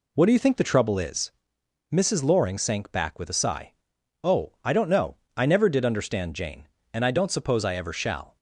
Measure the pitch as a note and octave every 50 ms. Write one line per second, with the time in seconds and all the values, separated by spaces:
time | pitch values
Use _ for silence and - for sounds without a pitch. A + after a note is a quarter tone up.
0 | _ _ _ C#3 E3 G#3 B3 A#3 - C4+ B3+ - F3 - - C3 A#2 A2+ G2+ F#2+
1 | F2 C#2 - - - - _ _ _ _ _ _ _ _ _ _ _ _ D3 F3
2 | F#3+ - A3+ D#3+ C3+ C#3 F3+ F#3+ B2+ F#2 F#2+ G2+ - - A2 G2+ G2 - - F#2+
3 | E2 D#2 _ - F2 D#2+ F2 - - A#2 D#2+ C#2+ - - _ _ _ _ _ _
4 | _ _ _ _ - E3+ F#3+ A2+ D#2 D2 _ _ _ A#2 D3 A3 G#3+ - F#3+ F#3+
5 | F#2 C#2 C2+ _ _ _ _ - B2 C#3+ E3+ G#3 A3 G3 C#3 C3+ B2 A#2+ A2+ G#2
6 | - - - G2 F2+ E2+ D#2+ F2 F2 D#2 - D2+ - _ _ _ _ _ - A2+
7 | A#2+ B2+ B2+ E3 G3 F3+ - D3+ - - B2 A2+ G#2 G2 F2+ F2+ E2+ E2+ E2 -
8 | - A#2 F#2 C2+ - - _ _